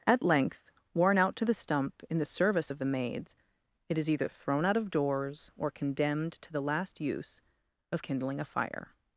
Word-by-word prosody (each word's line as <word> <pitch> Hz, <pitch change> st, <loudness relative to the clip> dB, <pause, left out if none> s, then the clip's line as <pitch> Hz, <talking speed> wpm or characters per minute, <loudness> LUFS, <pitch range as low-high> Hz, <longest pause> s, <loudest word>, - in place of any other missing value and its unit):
At 240 Hz, +3 st, +6 dB
length, 155 Hz, -6 st, +3 dB, 0.2 s
worn 190 Hz, +3 st, +6 dB
out 185 Hz, +1 st, +5 dB
to 225 Hz, -, 0 dB
the 235 Hz, -, +4 dB
stump 145 Hz, -9 st, -2 dB
in 165 Hz, -, 0 dB
the 155 Hz, -, +1 dB
service 175 Hz, -2 st, +2 dB
of 140 Hz, -, -6 dB
the 135 Hz, -, -3 dB
maids, 130 Hz, -3 st, -3 dB, 0.5 s
it 170 Hz, -, -1 dB
is 155 Hz, 0 st, +1 dB
either 145 Hz, -3 st, +2 dB
thrown 140 Hz, +4 st, -1 dB
out 200 Hz, +3 st, +4 dB
of 215 Hz, -3 st, -1 dB
doors, 140 Hz, -2 st, -1 dB
or 150 Hz, -, -1 dB
condemned 150 Hz, +3 st, -1 dB
to -, -, -15 dB
the 145 Hz, -2 st, -2 dB
last 150 Hz, +7 st, -2 dB
use, 150 Hz, -, -5 dB, 0.5 s
of -, -, -2 dB
kindling 135 Hz, +1 st, -3 dB
a -, -, -2 dB
fire. -, -, -4 dB
150 Hz, 195 wpm, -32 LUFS, 140-175 Hz, 0.5 s, At